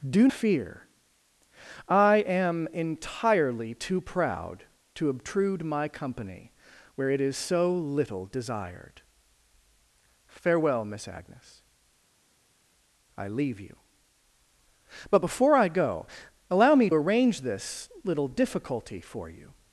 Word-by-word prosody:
"Do 205 - +6
fear! 225 -6 -2 1.0
I 205 +2 +7
am 180 -4 0
entirely 155 - -1
too 185 +9 -4
proud 170 -7 -4 0.3
to 155 - -2
obtrude 190 - -2
my 150 -1 -3
company 120 -10 -11 0.4
where 135 0 -2
it 140 0 0
is 135 -1 -1
so 175 0 0
little 140 - -3
desired. 105 -6 -9 1.3
Farewell, 160 -9 0
Miss 105 +1 -11
Agnes; - - -19 1.5
I 100 +1 -9
leave 125 0 -4
you. 100 - -18 1.3
But 200 -2 +5
before 260 - +4
I 235 -8 +5
go, 170 -3 -1 0.5
allow 235 +11 +7
me 235 - +5
arrange 210 - +3
this - - -7 0.2
little 150 -6 -2
difficulty 255 - -4
for - - -13
you." - - -22
160 Hz, 105 wpm, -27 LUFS, 130-195 Hz, 1.5 s, I